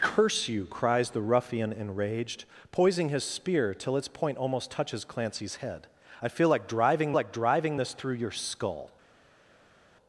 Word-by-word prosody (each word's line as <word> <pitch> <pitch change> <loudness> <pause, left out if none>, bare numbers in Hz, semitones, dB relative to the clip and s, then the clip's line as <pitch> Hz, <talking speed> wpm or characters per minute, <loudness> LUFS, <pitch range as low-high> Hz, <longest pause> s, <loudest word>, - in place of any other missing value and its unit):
"Curse 215 0 +4
you!" 105 -5 -3
cries 120 +5 +1
the 115 - -2
ruffian 120 0 +1
enraged, 110 +2 -4 0.3
poising 180 -3 +4
his 140 -2 0
spear 155 - 0
till 130 +6 -3
its 140 -1 -1
point 150 -6 -3
almost 130 -1 -2
touches 145 -8 -4
Clancy's 110 -5 -5
head, - - -9 0.4
"I 120 - -1
feel 165 +7 +3
like 155 -6 +3
driving 145 +7 +3
like - - +1
driving 140 +6 +2
this 130 - -1
through 130 -1 -4
your 120 -2 -3
skull." 90 - -4
120 Hz, 155 wpm, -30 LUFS, 115-150 Hz, 0.4 s, Curse